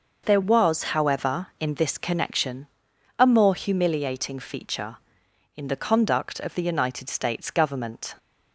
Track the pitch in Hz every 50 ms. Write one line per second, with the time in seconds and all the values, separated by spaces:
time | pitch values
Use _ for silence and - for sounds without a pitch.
0 | _ _ _ _ _ - 202 202 190 190 233 233 208 165 160 - - - - 156
1 | 151 147 139 131 - 135 131 170 185 - _ _ 156 151 147 - 160 147 - -
2 | - - 175 170 - - - - - 131 123 131 143 _ _ _ _ _ _ _
3 | _ _ _ - 254 254 240 226 208 196 180 - - 202 196 185 180 170 160 151
4 | 143 131 131 131 - - 135 135 - - - 127 - - - - 107 110 117 -
5 | _ _ _ _ _ _ _ _ _ _ _ - 143 135 139 - - - 220 226
6 | 226 165 127 127 - - - - - 156 - - 170 175 170 156 127 127 127 -
7 | 127 - - - - 120 117 - - - _ - 156 147 139 131 120 113 117 -
8 | - - - - _ _ _ _ _ _